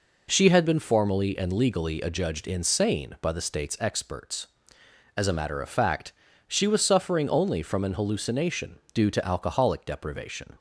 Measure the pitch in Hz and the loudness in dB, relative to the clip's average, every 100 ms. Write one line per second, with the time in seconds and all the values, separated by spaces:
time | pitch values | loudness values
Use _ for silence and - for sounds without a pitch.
0 | _ _ - - 196 180 160 160 - 110 | _ _ -2 6 8 8 4 0 2 2
1 | 104 95 98 - 90 95 127 87 82 80 | 4 2 0 0 -2 2 0 0 -2 -2
2 | 67 80 85 78 - 90 87 - 220 90 | -4 -2 -2 -4 -6 -4 -2 0 0 0
3 | 62 - 82 82 - - 73 - 110 - | -6 -6 -4 -4 -6 -6 -6 -4 -4 -4
4 | - 65 - - - _ _ - - - | -8 -14 -10 -12 -12 _ _ -20 -20 -20
5 | _ - 98 82 73 73 - - 104 76 | _ -2 0 0 -2 -6 -4 0 0 0
6 | - _ _ _ _ - 202 208 - 190 | -6 _ _ _ _ -2 2 2 4 2
7 | - 170 143 147 196 95 78 98 98 92 | 2 -2 2 2 2 -2 -2 -2 0 0
8 | 104 107 - 120 170 - - - _ - | -2 -2 -2 -2 -2 -4 -10 -14 _ 2
9 | 104 - 92 90 92 - 127 73 - 71 | 2 2 0 -2 0 2 2 0 -6 -8
10 | 78 71 - - - - | -8 -8 -10 -12 -14 -18